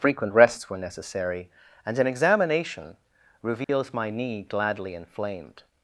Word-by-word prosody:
Frequent 135 -7 +1
rests 120 +1 +7
were 95 - -8
necessary, 90 0 -6 0.4
and 110 +5 -4
an 130 - +4
examination 165 +3 +2 0.5
reveals 135 +3 -2
my 115 -2 -3
knee 110 -3 -6
gladly 100 -3 -3
inflamed. 85 +2 -10
115 Hz, 125 wpm, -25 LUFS, 95-135 Hz, 0.5 s, rests